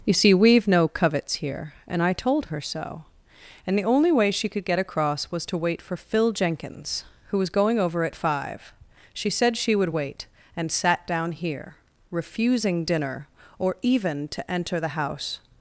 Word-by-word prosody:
You 205 - +4
see, 200 +2 +8
we've 225 +3 +7
no 175 -4 +6
covets 155 -2 0
here, 145 +1 -7
and 175 -1 -2
I 175 +2 +3
told 270 +8 0
her 150 -2 -6
so, 160 +2 -7 0.6
and 190 +2 +2
the 205 - 0
only 280 +9 +5
way 215 -9 +4
she 205 +2 -1
could 205 -1 -6
get 175 -1 +1
across 155 -6 -1
was 170 -2 -5
to 185 - -3
wait 170 -1 -2
for 180 - -8
Phil 220 +6 +1
Jenkins, 180 -6 -3 0.2
who 200 - -1
was 190 -3 0
going 210 +4 +3
over 170 -3 0
at 165 - -3
five. 150 -4 -4 0.4
She 205 - -3
said 240 +1 +2
she 225 -2 +2
would 185 -5 +1
wait, 145 -3 -5 0.3
and 165 -2 -4
sat 175 +1 +2
down 170 -1 -2
here, 160 -3 -7 0.3
refusing 200 +1 0
dinner, 150 -4 -2 0.3
or 185 -1 -1
even 180 - 0
to - - -8
enter 175 -1 -2
the 160 -1 -4
house. 145 -2 -4
175 Hz, 185 wpm, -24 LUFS, 160-205 Hz, 0.6 s, see